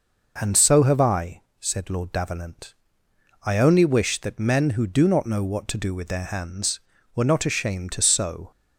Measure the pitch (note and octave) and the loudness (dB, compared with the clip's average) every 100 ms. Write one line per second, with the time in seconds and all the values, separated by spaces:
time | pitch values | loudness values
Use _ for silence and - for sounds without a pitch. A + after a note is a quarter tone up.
0 | _ _ _ - G2+ G2 - D3 C3+ C#3 | _ _ _ -6 0 2 6 6 6 4
1 | B2+ F#2+ E2+ E2 _ _ - G2 F#2 F#2 | 4 2 -4 -12 _ _ -6 -6 -6 -6
2 | F2 F#2+ F2+ F2 E2+ - - _ _ _ | -4 -4 -4 -6 -10 -14 -20 _ _ _
3 | _ _ _ _ - G2+ C#3 F3+ E3+ B2+ | _ _ _ _ -2 2 4 6 4 2
4 | G2 - G#2 - A2 C3 D3+ A2+ G#2+ C3 | 0 -4 -8 -4 -2 0 0 -2 -2 2
5 | F3+ E3+ A#2 G#2 G2 G2+ - A2 G#2 F2+ | 4 2 0 -4 -2 -4 -6 -6 -4 -6
6 | F2 F#2 F2+ G2+ E2+ F#2+ G#2 - _ _ | -6 -6 -6 -8 -8 -6 -6 -6 _ _
7 | _ - B2 D#3+ D#3 - A2 F#2+ F2+ - | _ -2 2 2 0 -4 -4 -6 -8 -2
8 | - - F#2 E2 F2 _ _ | 0 2 -2 -8 -16 _ _